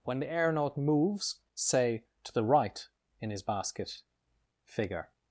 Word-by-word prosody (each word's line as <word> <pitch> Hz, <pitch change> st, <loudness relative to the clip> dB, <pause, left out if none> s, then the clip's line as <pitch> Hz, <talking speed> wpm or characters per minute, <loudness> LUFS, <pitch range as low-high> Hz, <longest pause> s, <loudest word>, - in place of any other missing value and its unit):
When 125 Hz, +1 st, -3 dB
the 150 Hz, -, -4 dB
aeronaut 160 Hz, -3 st, +2 dB
moves, 150 Hz, +8 st, +2 dB
say, 120 Hz, -3 st, +2 dB, 0.2 s
to -, -, -10 dB
the 120 Hz, -, +1 dB
right 145 Hz, +6 st, +3 dB, 0.3 s
in 110 Hz, -1 st, -5 dB
his 100 Hz, -1 st, -7 dB
basket, -, -, -4 dB, 0.6 s
Figure. -, -, -5 dB
145 Hz, 135 wpm, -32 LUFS, 120-155 Hz, 0.6 s, right